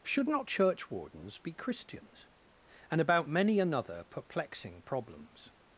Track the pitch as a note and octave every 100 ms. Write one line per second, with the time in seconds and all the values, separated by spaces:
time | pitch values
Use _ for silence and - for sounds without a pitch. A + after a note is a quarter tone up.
0 | - - C#4 D4 - - F#3+ F3+ - F#2+
1 | D#2 D#2 F#2 - E3+ E3 - - - -
2 | - - - _ - - - - - D#3+
3 | D3+ E3+ C#3+ E3 G#3 G#3 F#3 C#3 - E2+
4 | - - - E3+ D3+ - G2+ F2 - C3
5 | A2 D2+ D2+ - - - _